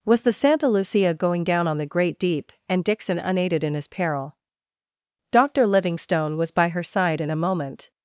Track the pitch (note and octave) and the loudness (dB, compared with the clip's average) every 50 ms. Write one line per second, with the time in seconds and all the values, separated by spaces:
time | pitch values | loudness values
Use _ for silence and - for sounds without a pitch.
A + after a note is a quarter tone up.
0 | _ G#3 A#3 A#3 - B3 G#3+ - - C#4+ D#4 D4+ D#4 B3+ G#3+ G3 G3 - - G#3 | _ 2 2 4 4 0 0 2 2 2 2 4 2 2 2 2 0 2 2 2
1 | F#3+ F3 E3 D#3 - F3 F3 F3 E3+ F3 F3 F3 E3+ E3+ D3+ D3+ D3+ D3 - F3 | 2 2 0 0 0 0 0 0 0 0 0 0 0 0 -2 -2 -4 -2 0 0
2 | F3+ F3 - _ - F3+ E3+ C#3+ - - _ _ _ - F#3 F3+ E3+ - G#3+ _ | 0 0 -2 _ -2 -2 -2 -2 -6 -10 _ _ _ -2 -2 0 0 0 -2 _
3 | - - F3+ E3+ - F#3 F#3 F#3 F3+ F#3 F3 D#3 - D3+ D3 D3 C#3+ - - - | -2 -4 -4 -4 -2 -2 -2 0 0 0 0 -2 -2 -2 -4 -4 -6 -8 -6 -4
4 | F3+ E3 D3 C#3 C3+ D3+ _ _ _ _ _ _ _ _ _ _ _ _ _ _ | -4 -2 -2 -4 -6 -10 _ _ _ _ _ _ _ _ _ _ _ _ _ _
5 | _ _ _ _ _ _ - - C4+ C#4+ _ C#4 A#3+ G#3 G3 G3 E3+ F3+ E3+ E3 | _ _ _ _ _ _ 4 4 4 4 _ 2 2 4 4 2 2 0 -4 -4
6 | - - F3+ D#3+ D#3 D3+ D#3 D#3+ E3 E3 _ F#3 E3+ E3+ E3 F3 E3 - - G3 | -4 -2 -2 0 0 -2 -2 -2 -4 -2 _ 0 0 0 0 -6 -8 -4 -2 0
7 | F#3 E3+ D#3+ D3+ D#3 D3 D#3 D#3 E3 F#3 F#3+ E3+ C#3+ C3+ B2 - - _ _ _ | 0 0 0 -2 -4 -4 -2 -2 -2 -2 -2 -2 -4 -8 -10 -14 -18 _ _ _